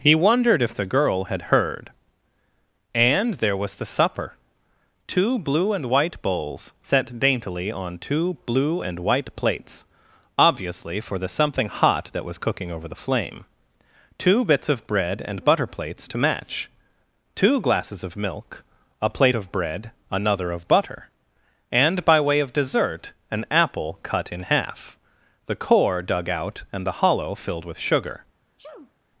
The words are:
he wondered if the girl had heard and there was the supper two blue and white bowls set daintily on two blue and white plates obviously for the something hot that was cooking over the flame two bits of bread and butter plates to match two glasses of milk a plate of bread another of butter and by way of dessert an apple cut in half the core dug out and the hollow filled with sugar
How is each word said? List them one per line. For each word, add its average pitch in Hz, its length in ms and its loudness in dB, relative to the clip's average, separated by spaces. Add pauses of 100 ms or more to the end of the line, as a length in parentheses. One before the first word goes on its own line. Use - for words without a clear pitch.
he 151 140 6
wondered 208 480 8
if 117 100 0
the 101 140 -2
girl 104 380 2
had - 280 0
heard 92 380 0 (1040)
and 151 400 2
there 104 200 0
was 98 200 -4
the 113 100 -6
supper - 480 -2 (720)
two 226 320 0
blue 170 360 0
and 143 180 -4
white 147 320 2
bowls 78 580 -4
set 123 380 0
daintily 107 520 -2
on 90 280 -6
two 165 380 -2 (100)
blue 143 340 0
and 175 160 -6
white 113 380 -2
plates - 500 -4 (540)
obviously 101 600 0
for 98 180 -6
the 92 80 -4
something 139 400 0
hot 101 460 0
that - 120 -4
was 85 140 -8
cooking 92 320 -4
over 82 160 -8
the 80 80 -10
flame 113 500 -4 (720)
two 214 260 2
bits 156 260 2
of 131 180 -2
bread 95 360 -2
and 98 220 -8
butter 151 220 4
plates - 400 -10
to - 100 -8
match - 540 -4 (640)
two 247 260 2
glasses 104 420 0
of 90 140 -8
milk 98 460 -8 (400)
a 110 60 0
plate 127 260 4
of 101 180 -6
bread 92 400 -4 (180)
another 98 400 0
of 87 180 -8
butter - 420 0 (640)
and 160 340 2
by 156 160 6
way 143 180 2
of 131 140 -4
dessert 135 580 -2 (180)
an 110 220 -4
apple 95 500 0
cut - 300 -4
in 90 120 -8
half - 540 -4 (480)
the 110 100 -4
core 107 460 2
dug 90 280 -2
out 85 420 -4
and 95 140 -4
the 92 180 -4
hollow 98 320 0
filled 85 300 -6
with 85 120 -10
sugar - 460 -4 (960)